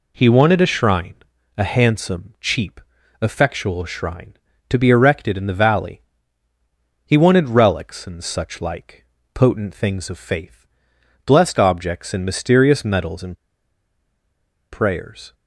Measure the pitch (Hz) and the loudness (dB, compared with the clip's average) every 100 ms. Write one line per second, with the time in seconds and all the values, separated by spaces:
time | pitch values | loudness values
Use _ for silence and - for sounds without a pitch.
0 | _ - 120 123 151 180 180 - 113 92 | _ 0 4 6 4 2 0 0 0 0
1 | 92 - _ _ _ - 98 127 120 107 | -4 -18 _ _ _ -6 -4 0 0 0
2 | - 90 95 _ - - 92 - _ _ | -8 -10 -12 _ -6 -6 -6 -12 _ _
3 | _ _ 113 - 139 - 104 87 85 - | _ _ -6 0 -2 -2 -8 -8 -10 -10
4 | 85 90 - _ _ _ _ 127 127 120 | -10 -10 -18 _ _ _ _ 0 4 6
5 | 135 147 - 95 98 92 110 104 - - | 4 2 -4 -6 -6 0 0 0 -6 -16
6 | _ _ _ _ _ _ _ _ _ _ | _ _ _ _ _ _ _ _ _ _
7 | _ 147 175 185 139 117 110 80 - - | _ 4 6 4 2 4 4 2 -10 -18
8 | - 85 - - 85 - 82 87 _ _ | -16 -14 -10 -8 -10 -10 -10 -10 _ _
9 | _ _ _ - 127 110 104 - 104 95 | _ _ _ 0 2 2 -10 -6 -6 -6
10 | - 92 - 87 82 _ _ _ _ _ | -10 -16 -8 -10 -10 _ _ _ _ _
11 | _ _ - 147 180 - 98 87 87 87 | _ _ 2 2 2 2 0 0 -6 -8
12 | - 98 92 - - 123 139 139 110 95 | -8 -8 -6 -8 2 4 4 2 0 -4
13 | 82 82 92 87 _ _ _ _ _ _ | -4 -12 -14 -16 _ _ _ _ _ _
14 | _ _ _ _ _ _ _ - 107 90 | _ _ _ _ _ _ _ -4 -2 -2
15 | - - - _ | -10 -20 -20 _